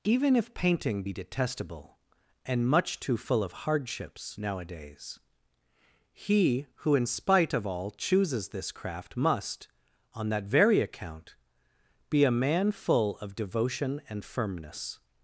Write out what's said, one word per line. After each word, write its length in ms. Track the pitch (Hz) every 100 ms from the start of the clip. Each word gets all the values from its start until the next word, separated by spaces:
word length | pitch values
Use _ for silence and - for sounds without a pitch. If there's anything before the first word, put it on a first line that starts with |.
Even 320 | 208 254 285
if 200 | 254 208
painting 480 | - 180 175 135 101
be 100 | 95
detestable 880 | 95 90 - 127 - 85 80 - _ _ _ _ _
and 240 | - 123 120
much 300 | 151 - -
too 180 | - -
full 260 | - 120
of 80 | 95
hardships 840 | - - 156 127 - 82 - - -
nowadays, 840 | 104 95 87 82 73 73 - - _ _ _ _ _ _ _ _ _
he 540 | - - 208 170 123 147 _
who 200 | 156 143
in 100 | 120
spite 460 | - - 190 165
of 120 | 131
all 260 | 101 90 98
chooses 580 | - - 190 180 123 95
this 240 | 98 -
craft 440 | - 95 85 - 120
must 520 | 156 117 - - - _ _ _ _
on 180 | 113 110
that 140 | 107
very 360 | 98 131 214 185
account 560 | 101 - 85 78 - - _ _ _ _ _ _ _
be 140 | 147
a 60 | 135
man 420 | 120 135 165 208
full 440 | - - 135 104 95
of 180 | 101 95
devotion 640 | 101 113 120 - 131 143 -
and 160 | 104
firmness. 720 | - - 107 90 76 - - - _ _